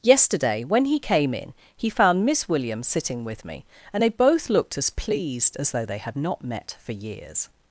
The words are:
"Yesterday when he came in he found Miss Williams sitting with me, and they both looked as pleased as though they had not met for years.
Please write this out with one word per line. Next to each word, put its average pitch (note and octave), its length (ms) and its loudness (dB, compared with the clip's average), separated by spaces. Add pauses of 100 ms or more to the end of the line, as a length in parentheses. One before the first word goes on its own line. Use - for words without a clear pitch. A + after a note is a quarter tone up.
"Yesterday C#3+ 600 4
when G#3+ 220 2
he C#4+ 120 0
came D3+ 340 2
in - 220 -6 (240)
he A3+ 100 -2
found F#3+ 380 2
Miss D4 240 0
Williams A#2+ 380 -2
sitting - 360 -4
with A2 220 -10
me, D#2+ 220 -12 (260)
and G#3+ 100 2
they A#3 80 4
both C#4+ 400 4
looked - 280 2
as - 140 -2
pleased - 680 -4
as C#3+ 160 -4
though A#2 120 -2
they G#2+ 140 -6
had - 180 -8
not D#3 300 -4
met A#2+ 400 -8
for A#2+ 80 -8
years. - 560 -10 (220)